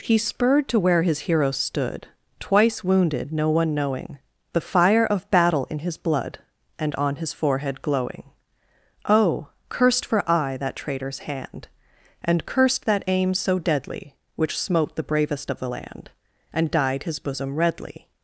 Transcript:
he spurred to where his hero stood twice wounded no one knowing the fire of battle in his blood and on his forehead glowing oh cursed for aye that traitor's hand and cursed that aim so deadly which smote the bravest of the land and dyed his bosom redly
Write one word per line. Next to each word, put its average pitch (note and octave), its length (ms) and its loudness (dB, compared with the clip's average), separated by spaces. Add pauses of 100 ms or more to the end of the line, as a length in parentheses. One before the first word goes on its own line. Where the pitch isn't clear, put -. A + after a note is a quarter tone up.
he A3+ 160 2
spurred C4+ 520 2
to A#3 100 2
where F3 240 4
his E3 180 2
hero D3+ 300 2
stood - 560 -4 (320)
twice A3 440 2
wounded D#3+ 480 2
no D#3 180 0
one D#3+ 240 2
knowing C#3 460 -4 (340)
the E3 80 2
fire G3+ 440 4
of - 260 -2
battle E3+ 380 4
in D3 100 -4
his D#3+ 180 -6
blood - 420 -2 (400)
and D3+ 160 -2
on C#3+ 220 -2
his D#3 160 -8
forehead C#3 480 -2
glowing C3+ 420 -2 (840)
oh F3+ 420 2 (200)
cursed - 360 2
for - 240 0
aye C#3+ 280 0
that C3+ 180 -4
traitor's C3+ 440 -6
hand C3+ 480 -10 (560)
and E3+ 220 0
cursed - 400 2
that G3+ 220 0
aim F#3 260 2
so F#3 240 0
deadly - 580 -4 (200)
which - 240 -2
smote E3 360 0
the D#3 80 -2
bravest D3+ 460 -2
of C3+ 100 -6
the B2+ 100 -6
land - 420 -10 (420)
and D#3+ 200 -2
dyed C3+ 320 0
his D#3+ 160 -6
bosom C#3 360 -6
redly - 540 -4 (140)